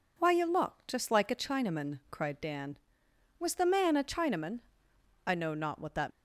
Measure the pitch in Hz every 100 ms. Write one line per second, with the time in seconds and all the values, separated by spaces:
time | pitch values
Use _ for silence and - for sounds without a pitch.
0 | _ _ 339 349 339 359 240 _ - 247
1 | - 220 202 247 - 269 233 156 143 143
2 | _ - 151 143 160 143 139 143 _ _
3 | _ _ _ _ 339 - 359 392 359 294
4 | 269 - 320 175 156 233 _ _ _ _
5 | _ _ - 180 160 151 156 123 151 -
6 | 143 _